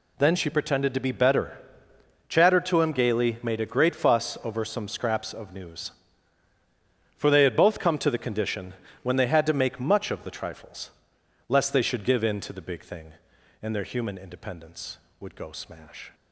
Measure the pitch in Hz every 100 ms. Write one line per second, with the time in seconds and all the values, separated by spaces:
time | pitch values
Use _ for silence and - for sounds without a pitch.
0 | _ _ 147 175 151 156 - 135 139 127
1 | 131 - 127 139 80 - - - _ _
2 | _ _ _ 160 175 185 - 170 160 127
3 | 123 117 120 113 117 113 110 127 165 -
4 | 143 120 - - 117 107 107 - 104 -
5 | 120 110 - 101 98 95 87 80 - _
6 | _ _ _ _ _ _ _ _ _ _
7 | _ _ 147 147 139 113 196 - 175 151
8 | 151 120 127 104 98 - 92 - - -
9 | 123 131 123 156 147 143 131 - 131 202
10 | - 95 92 - 90 - - - - _
11 | _ _ _ _ _ 135 - 139 117 117
12 | 101 127 110 104 - 95 85 85 - 87
13 | 80 - _ _ _ _ 110 107 95 120
14 | 113 95 90 87 107 87 80 - - -
15 | _ _ 95 - 80 - - 82 78 -
16 | - _ _